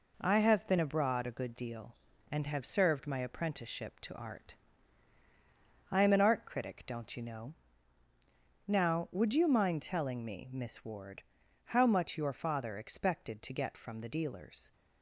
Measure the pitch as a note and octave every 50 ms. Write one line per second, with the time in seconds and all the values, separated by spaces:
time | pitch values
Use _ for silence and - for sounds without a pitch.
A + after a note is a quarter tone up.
0 | _ _ _ - - F3 G3+ G#3+ G#3+ A3+ A3 G3 - - F#3+ F3 D#3+ C#3 D3 D#3+
1 | C#3+ C3 B2+ B2 A#2+ B2 A#2 - C3 A#2+ A#2 - B2 A#2 A#2 A2+ G#2+ B2 - _
2 | _ _ _ _ _ _ C#3+ D3+ C#3+ C#3+ D3+ C#3+ B2 - - G#3 F#3+ E3+ D3+ C3
3 | - D3 C#3 C3 B2+ B2 - - E3+ D#3+ C#3+ - - - - - A2+ - _ _
4 | - - - - A2+ A2+ - - _ - - _ _ _ _ _ _ _ _ _
5 | _ _ _ _ _ _ _ _ _ _ _ _ _ _ _ _ _ _ G3+ F#3+
6 | G3+ G3+ G3+ G3 G3 G#3+ A3+ - - - - - A#2 F#2+ - - - - B2 A#2
7 | A2+ - - B2 A#2 A#2 A2+ A2 A2+ C3+ D#3+ _ _ _ _ _ _ _ _ _
8 | _ _ _ _ - _ _ _ _ _ _ _ _ - G#3 G3 F3+ E3+ E3 E3+
9 | E3+ - - F#3 A3+ G#3+ A3+ D4+ F4 D#4+ C4 A3+ G3+ F#3 E3+ D3 - - - F3
10 | D3 C3 B2 B2 A2+ A2+ G2+ - - C3 C3 C3 B2 A2+ - - _ A#2 A2 G2+
11 | F#2+ G2 F#2+ - - _ _ _ _ _ _ _ _ - - A#3+ B3+ B3 G#3+ F#3
12 | E3 - - - D3+ C#3+ B2+ - - E3 D3+ C#3 B2 A2+ G2+ G2+ A2 - - -
13 | - F#3+ E3 - _ - A2 G#2 - - C3 D3 C3+ - - - - - A2 A2+
14 | A2 A#2+ C#3+ D#3+ D#3+ C#3 G2 F#2 D#2 - - - - - _ _ _ _ _ _